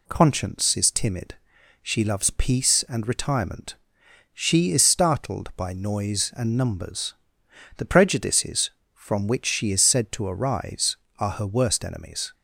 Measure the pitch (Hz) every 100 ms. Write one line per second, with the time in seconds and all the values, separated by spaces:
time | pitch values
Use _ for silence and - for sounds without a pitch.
0 | _ - 160 - 98 - - - - -
1 | 113 90 - - _ _ _ _ - -
2 | 107 101 - - - 127 - - - 117
3 | 107 120 - 135 95 - - - _ _
4 | _ - _ - - 165 180 151 - -
5 | 175 143 - 98 95 - 92 92 101 104
6 | 101 101 - - 113 120 127 92 87 -
7 | - - _ _ _ - - - 120 180
8 | 196 - 95 - - - - _ _ _
9 | - 104 101 127 - - 110 98 - 127
10 | 110 - 95 92 131 107 - - - -
11 | _ - 104 95 104 113 123 - 87 82
12 | 80 80 - _